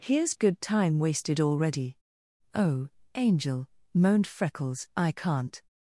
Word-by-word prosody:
Here's 310 +6 +2
good 200 -4 +2
time 195 -7 +2
wasted 155 0 0
already." 145 -3 0 0.6
"Oh, 145 -10 0 0.3
Angel!" 145 - +1 0.3
moaned 195 +3 +5
Freckles, 140 -10 -5
"I 170 -3 +2
can't! 145 -7 -3
160 Hz, 115 wpm, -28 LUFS, 140-200 Hz, 0.6 s, moaned